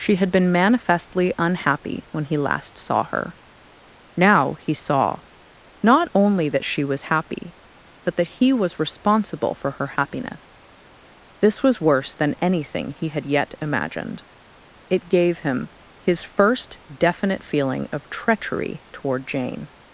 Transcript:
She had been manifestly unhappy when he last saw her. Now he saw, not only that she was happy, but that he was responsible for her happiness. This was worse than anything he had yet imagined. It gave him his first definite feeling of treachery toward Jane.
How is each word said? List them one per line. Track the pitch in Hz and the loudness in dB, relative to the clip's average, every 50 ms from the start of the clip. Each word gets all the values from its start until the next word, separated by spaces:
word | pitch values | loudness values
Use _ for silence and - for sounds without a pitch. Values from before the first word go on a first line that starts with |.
She | - - 208 | 2 0 2
had | 175 196 185 | 2 2 2
been | 180 190 180 180 | 2 2 4 4
manifestly | 175 175 185 208 247 240 - - 175 170 - - - 185 180 180 - | 4 4 4 4 2 2 2 0 0 0 -2 -4 -2 0 0 0 0
unhappy | - 170 170 180 170 - 147 139 - - - - - - - | 0 0 0 0 0 0 0 0 0 -4 -8 -8 -8 -10 -6
when | - 156 151 | -6 -6 -2
he | 143 156 | -2 -2
last | 147 143 - 71 - - - - | 0 0 0 -2 -4 -6 -12 -14
saw | - - - 113 110 - | -14 -4 0 0 0 0
her. | - - - - - - - - - - - - - - - - - - - - - - | 0 -4 -4 -6 -6 -12 -16 -20 -20 -20 -20 -20 -20 -20 -20 -20 -20 -20 -20 -20 -10 0
Now | - 185 202 208 165 135 139 151 | 4 4 6 6 6 4 0 -4
he | - - - 151 | -6 -6 -6 -6
saw, | - - - 147 139 120 92 - - - - - - - - - - - - - - - | -4 -2 0 2 2 2 0 -2 -6 -12 -20 -20 -20 -20 -20 -20 -20 -20 -20 -10 0 4
not | 214 254 311 349 - - | 4 4 4 4 2 2
only | 196 202 208 202 185 160 147 | 2 4 4 2 2 0 0
that | - 135 - | 0 -2 -2
she | - - - 143 | -2 -4 -2 -2
was | 139 139 139 - - 165 | -2 -4 -6 -2 -2 -2
happy, | 156 - - - - - 175 - - - - - - - - - - - | -2 -2 -4 -10 -10 -10 -16 -18 -20 -20 -20 -20 -20 -20 -20 -20 -8 -8
but | 180 - | -4 -2
that | - 175 - - - | -2 -4 -4 0 0
he | 254 262 | 2 2
was | 269 240 196 175 - - | 2 2 0 -2 -2 -4
responsible | 156 - - - - 208 214 220 202 - - 156 - - - | -6 -6 -6 -2 0 2 2 2 0 -4 -4 -4 -4 -4 -4
for | - - 139 139 | -4 -6 -6 -4
her | - 139 139 - - | -4 -6 -4 -2 -2
happiness. | 143 - - 135 - - - - - - - - - - - - - - - - - - - - - - - - | -2 -2 -4 -8 -8 -10 -12 -14 -20 -20 -20 -20 -20 -20 -20 -20 -20 -20 -20 -20 -20 -20 -20 -20 -20 -20 -2 2
This | - 214 - - | 2 2 2 4
was | - 269 233 - | 2 2 2 4
worse | 165 156 143 131 139 - - | 4 4 4 4 0 -4 -4
than | - 156 147 - - | -2 -2 -2 0 0
anything | - 180 185 165 143 - - - 76 - | 0 0 0 0 -2 -4 -6 -6 -6 -6
he | 143 - 170 156 | -6 -6 -6 -4
had | 143 151 131 | -4 -6 -2
yet | 139 143 143 127 - - - | 0 0 0 0 -2 -6 -8
imagined. | 156 151 143 107 73 82 - - - - - - - - - - - - - - - - - - - | -4 -2 -2 -2 -2 -4 -6 -8 -8 -8 -10 -12 -14 -20 -20 -20 -20 -20 -20 -20 -20 -20 -20 -20 -4
It | - 185 180 - - | -2 -2 -2 0 2
gave | - 180 175 175 170 - | 2 4 4 2 0 0
him | - 143 127 127 - - - - - - - - | -2 -2 -2 -2 -4 -8 -14 -20 -20 -20 -20 -4
his | - - - - - | -2 -2 -2 -2 -4
first | - - - 196 208 254 - - - - - - - 143 | -6 0 2 4 4 2 0 -4 -10 -14 -20 -18 -20 -4
definite | - 170 170 175 - - 196 190 - - | 0 0 0 2 0 -2 -2 -2 -4 -6
feeling | - - 147 139 135 131 139 139 - | -4 -2 0 0 0 -2 -4 -6 -6
of | - 143 - | -8 -10 -8
treachery | - - - - - 220 - - - - 160 - - - 160 - - - | -10 -12 -4 0 0 0 0 -2 -6 -4 -4 -4 -6 -8 -10 -14 -18 -18
toward | - - 139 127 131 135 | -6 -4 -2 -2 -2 -4
Jane. | - - 139 127 120 - - 151 151 - - - - | -6 -6 -4 -4 -4 -8 -10 -12 -14 -16 -20 -20 -20